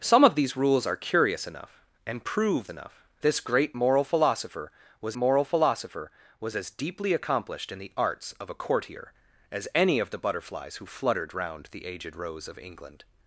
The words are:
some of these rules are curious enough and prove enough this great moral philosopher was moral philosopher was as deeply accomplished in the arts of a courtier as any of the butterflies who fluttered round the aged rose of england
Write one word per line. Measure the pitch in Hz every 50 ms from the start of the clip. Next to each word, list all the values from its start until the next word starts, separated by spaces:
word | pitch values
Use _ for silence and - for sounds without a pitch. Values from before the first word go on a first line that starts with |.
| -
some | - 233 254 285
of | 240 151
these | 151 143 127 -
rules | 131 135 139 135 127 113
are | 92 90
curious | - - - - 175 147 107 87 - -
enough | 87 82 71 - - - _ _ _ _ _ _
and | - 117 120 -
prove | - - 208 220 214 180 131 98
enough | - 87 76 - - - - _ _ _ _ -
this | 151 147 -
great | - 131 120 131 151 151 -
moral | 120 123 127 135 135 143
philosopher | - - 160 156 135 117 - - 90 - 82 76 - _ _ - - _ _
was | - 110 110
moral | 120 127 127 135 139 143
philosopher | - - 165 160 139 120 - - - - 85 78 - _ _ - - _ _
was | 107 113 104
as | 104 92 -
deeply | _ - 135 170 - - 202 202 175
accomplished | 151 - - 139 120 98 - 78 73 - -
in | 98
the | 95 98 - _
arts | - 120 92 - _ - - - _
of | 101 90
a | 85
courtier | _ - - 139 113 - - 80 - - - _ _ _ _ _ _ _ _
as | - 101 101 - -
any | 160 185 190 156 120
of | 104 -
the | -
butterflies | 90 - 104 92 87 - - 98 80 67 71 -
who | - 95
fluttered | - - - 135 127 110 90 82 78 -
round | 90 90 85 80 76 73 -
the | - 101 -
aged | 90 90 87 - 82 78
rose | 85 87 85 80 78 -
of | 85 80
england | - - 90 85 80 80 71 73 - - _ _ _ _